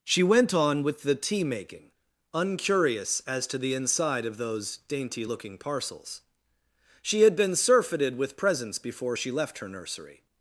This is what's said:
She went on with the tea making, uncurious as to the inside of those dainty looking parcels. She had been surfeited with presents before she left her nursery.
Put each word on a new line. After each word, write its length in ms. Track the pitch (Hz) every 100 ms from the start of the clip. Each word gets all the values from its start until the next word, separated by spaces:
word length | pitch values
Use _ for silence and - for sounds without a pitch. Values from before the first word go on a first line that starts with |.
She 200 | - -
went 300 | 180 233 247
on 300 | 180 147 143
with 200 | 143 147
the 120 | 139
tea 280 | 139 - 208
making, 480 | 156 110 85 82 - _ _ _ _
uncurious 880 | 160 190 185 - 190 156 110 95 - -
as 180 | 131 127
to 100 | 135
the 160 | 131
inside 520 | 131 131 - 160 127
of 120 | 113 107
those 400 | 117 110 101 -
dainty 480 | - 139 127 -
looking 340 | 113 113 104 95
parcels. 640 | 143 143 - 78 - - _ _ _ _ _ _ _ _
She 200 | - 214
had 140 | 214
been 200 | 170 196
surfeited 600 | 180 - 247 - 160 139 123
with 200 | 135 -
presents 420 | 196 151 113 -
before 380 | 120 - 127
she 160 | 120 131
left 280 | 131 143 -
her 100 | 98
nursery. 540 | 95 80 - 73 71 _ _